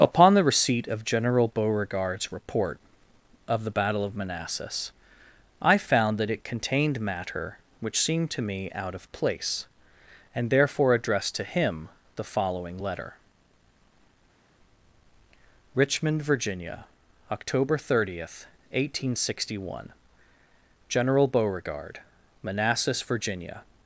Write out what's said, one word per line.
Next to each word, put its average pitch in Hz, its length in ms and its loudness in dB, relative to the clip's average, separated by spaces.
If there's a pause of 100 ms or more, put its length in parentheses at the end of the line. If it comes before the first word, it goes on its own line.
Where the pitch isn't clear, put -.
Upon 175 320 8
the 202 100 6
receipt 123 440 2
of 110 180 -6
General 120 420 4
Beauregard's 101 840 -2
report - 480 -4 (680)
of 113 180 -2
the 110 40 -4
battle 104 340 0
of 101 120 -6
Manassas, 90 760 -8 (680)
I 185 160 6
found 110 400 2
that 107 140 0
it 107 120 -4
contained 135 560 -2
matter 87 600 -6 (220)
which 110 180 -2
seemed 165 320 0
to - 100 -6
me 95 320 -4
out 92 220 -6
of - 160 -14
place, - 560 -4 (680)
and 120 160 -2
therefore 135 460 4
addressed 113 400 -2
to 104 80 -6
him 90 460 -2 (260)
the 110 80 -6
following 92 600 -4
letter: 95 340 -6 (2500)
"Richmond, 151 500 2
Virginia, 101 640 -2 (440)
October 135 460 0
thirtieth, 92 680 -2 (260)
eighteen 131 420 -2
sixty - 440 -4
one. 85 340 -8 (960)
"General 135 400 4
Beauregard, 90 680 -2 (440)
Manassas, 110 580 0
Virginia. 98 600 -4 (220)